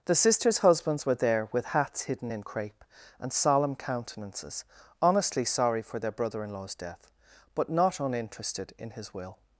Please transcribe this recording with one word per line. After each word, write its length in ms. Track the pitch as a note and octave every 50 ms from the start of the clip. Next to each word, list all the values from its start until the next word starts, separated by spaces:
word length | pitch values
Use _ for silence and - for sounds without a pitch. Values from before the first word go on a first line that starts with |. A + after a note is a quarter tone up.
| _
The 100 | - F3
sisters' 440 | - - A3+ A3 - - A#3+ G#3+ -
husbands 480 | - F#3 E3+ D#3 - D#3+ D3+ D3 -
were 100 | C3+ B2+
there, 340 | - C3 A#2 A2+ A2 A2 G#2+
with 140 | - - -
hats 380 | - - D#3 C#3 - - - -
hidden 280 | - C3+ - B2+ A#2
in 140 | A2+ G#2+
crape, 420 | G2+ - - A2+ G#2 G#2 _ _ - _ _ - - - -
and 140 | _ - C3
solemn 440 | - - - D#3 C#3 C#3 D3 C#3+ C3+
countenances; 880 | - - - B2+ A#2+ A#2 - - A2 G#2 G2 F#2+ - - D2 - - - _ - - - - _ _
honestly 440 | D#3 F3 F#3+ G3+ F#3 - - C3+ A#2+
sorry 360 | - - - B2 A#2+ A2+ A2+
for 180 | G#2+ - - A2+
their 120 | G#2+ A2
brother 320 | G2+ - A#2+ A2 G#2+ A2 G#2+
in 80 | G#2
law's 220 | G2+ G2 F#2+ F#2+ -
death, 360 | - F2 E2+ F2 - - _ _ _ _ _ - - _ _ _
but 160 | - - -
not 300 | D#3+ E3 F3+ F#3 - -
uninterested 760 | C#3+ C3+ B2 A#2+ A2+ A2 - - G#2+ - - - F#2+ - - -
in 120 | A2+ A2+
his 240 | - A2+ G#2 - -
will. 240 | G2 F2+ F#2 - _ _ _ _